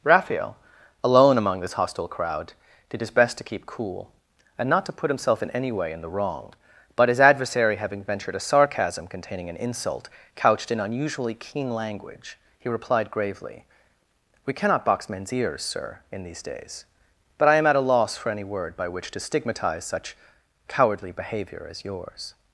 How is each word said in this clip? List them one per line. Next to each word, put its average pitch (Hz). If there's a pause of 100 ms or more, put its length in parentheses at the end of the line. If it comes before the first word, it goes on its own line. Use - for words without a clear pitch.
Raphael, 156 (460)
alone 127
among 98
this 90
hostile 90
crowd, 82 (360)
did 110
his 113
best 120
to 117
keep -
cool, 95 (480)
and 123
not 175
to -
put 151
himself 123
in -
any 127
way 90
in 82
the 82
wrong; 85 (400)
but 120
his 120
adversary 131
having 101
ventured 98
a 95
sarcasm 123
containing 90
an 85
insult 113 (260)
couched -
in 117
unusually 117
keen 135
language, 107 (180)
he -
replied 113
gravely: - (840)
"We 135
cannot 190
box 101
men's 95
ears, 113
sir, - (120)
in 95
these 85
days, - (520)
but 147
I 151
am 156
at 147
a 135
loss 120
for -
any 104
word 95
by 90
which 87
to -
stigmatize 92
such - (480)
cowardly 101
behavior 90
as -
yours." - (180)